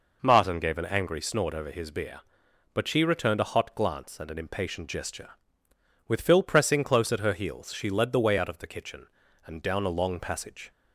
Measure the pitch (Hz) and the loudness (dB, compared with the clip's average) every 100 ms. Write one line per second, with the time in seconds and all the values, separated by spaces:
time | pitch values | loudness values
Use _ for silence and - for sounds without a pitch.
0 | _ _ 131 117 92 85 82 80 87 98 | _ _ 6 6 6 -2 -2 -2 -2 -2
1 | 87 78 - 110 92 80 76 78 80 76 | -2 -6 -4 -2 -2 -4 -8 -8 -8 -6
2 | 73 69 _ _ _ _ _ - - 151 | -8 -12 _ _ _ _ _ -6 -2 0
3 | 160 160 113 107 104 117 - - 101 71 | 2 0 0 0 2 0 0 -2 -2 -2
4 | 71 - 78 80 82 - 92 - - 82 | -12 -14 -10 -8 -8 -6 -6 -6 -8 -8
5 | - - - - _ _ _ _ _ _ | -8 -12 -18 -20 _ _ _ _ _ _
6 | - 113 - 175 - 156 - 147 139 120 | -4 -2 6 4 6 4 4 0 4 2
7 | 113 110 104 87 95 - - - 107 98 | 2 0 0 0 -6 -8 -12 -6 -2 0
8 | 123 127 110 98 90 87 - - - 67 | 2 2 4 2 0 -6 -12 -12 -12 -16
9 | - _ _ _ - 80 95 98 95 85 | -20 _ _ _ -14 -6 -2 0 0 0
10 | 92 90 - 82 - - - _ _ | 0 -2 -6 -8 -8 -16 -20 _ _